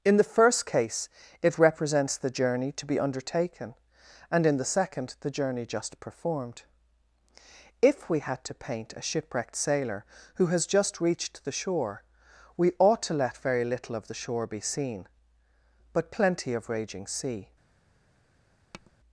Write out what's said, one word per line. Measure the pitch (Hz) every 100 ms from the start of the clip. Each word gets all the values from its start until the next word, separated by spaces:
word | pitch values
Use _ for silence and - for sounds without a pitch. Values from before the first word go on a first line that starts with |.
In | 202 202
the |
first | 202 - 233 240
case, | - 143 113 - - - - -
it | 170 160
represents | 160 156 151 147 139 -
the | 135
journey | 127 127 123 131
to | - 143
be | 143
undertaken, | 139 131 - 170 175 - 110 - _ _ - - -
and | 170 156
in | 143
the |
second | 127 196 185 - 127 -
the | 147
journey | 139 135 123
just | 113 107 - -
performed. | - - 175 156 120 117 _ _ _ _ _ _ _ - - - - _
If | 254 - -
we | 156
had | - 131
to | -
paint | - - 113 110
a | -
shipwrecked | - 160 - 127 -
sailor | - - 143 127 101 - - -
who | - 180
has | 175
just | - 196 202 -
reached | 170 170 - -
the | -
shore, | - - 175 110 101 _ _ _ - - -
we | 175 -
ought | 190 226
to | -
let | 156 123 -
very | 135 123 120
little | 123 -
of | 113 -
the | -
shore | - 117 110
be | 107
seen, | - - 139 101 85 _ _ _ _ _ _ _ _
but | 170 165
plenty | - 190 175 135
of | 117 -
raging | 113 107 95 98
sea. | - 139 110 - _ _ _ _ _ _ _ _ _ _ _ _ - _ _ _